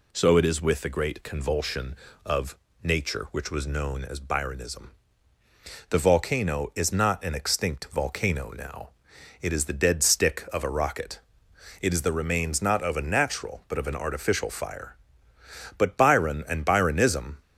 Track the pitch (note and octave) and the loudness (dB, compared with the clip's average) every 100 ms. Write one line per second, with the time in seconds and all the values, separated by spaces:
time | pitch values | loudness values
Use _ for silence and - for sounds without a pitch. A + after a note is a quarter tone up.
0 | _ - F2 E2+ E2 D#2+ E2 D2+ D2 C#2+ | _ 2 6 6 6 2 0 0 -2 -2
1 | D2+ - - D#2 C#2+ D2+ - D2 C2 B1 | -4 -4 -8 -4 0 0 -2 -6 -8 -12
2 | - - - C#2 C2+ - _ _ E2+ D#2+ | -18 -16 -4 -2 -2 -12 _ _ 0 0
3 | D2 - G1+ D2+ - D2+ C#2+ C#2+ C#2+ C2+ | 0 -8 -6 -6 -4 -6 -4 -4 -4 -6
4 | B1+ C#2+ C#2 D2 C2+ C2 A#1+ - - _ | -8 -12 -4 -4 -4 -10 -12 -14 -16 _
5 | _ _ _ _ _ _ - - - F2 | _ _ _ _ _ _ -20 -18 -2 4
6 | F2 E2+ - C3+ F2+ D2 C#2+ - E2+ G2 | 6 6 4 -2 0 -2 -4 -4 -2 2
7 | G#2+ F#2+ F2+ D2+ - - F#2 C#2+ - D#2 | 2 0 -4 -6 -2 -2 -2 -4 -6 -4
8 | C#2 - G#2 D2 B1 - C#2 - - _ | -4 -2 -2 -2 -6 -12 -12 -14 -16 _
9 | _ - - - F2 D2+ C#2+ C#2 F2 E2 | _ -20 -20 -6 -4 -2 -2 2 2 4
10 | - - E2+ - - E2+ D2 D2 D2 - | 2 4 2 0 -6 -4 -2 -2 -2 -4
11 | - - _ _ _ - - - F#2+ F2 | -10 -12 _ _ _ -20 -20 -4 0 0
12 | E2 D#2+ D#2+ E2+ E2 D2+ G2+ G#2 F2 D2+ | 0 -2 0 0 0 0 2 2 0 -2
13 | C#2+ A2+ D3 - - - _ - C#2+ C#2+ | 0 0 0 -2 -8 -12 _ -4 -4 -4
14 | D#2 - - G2 G#1+ - G1+ - - - | -4 -2 0 0 -2 -6 -8 -8 -14 -20
15 | _ _ _ _ - - - - F#2+ - | _ _ _ _ -20 -18 -18 0 0 6
16 | C3+ C3+ D#2+ D2+ - E2+ D2 G2 F2 D2+ | 6 6 4 -2 -4 -2 4 4 4 4
17 | B2 D#2+ A#1+ C#2 _ | 4 2 -6 -14 _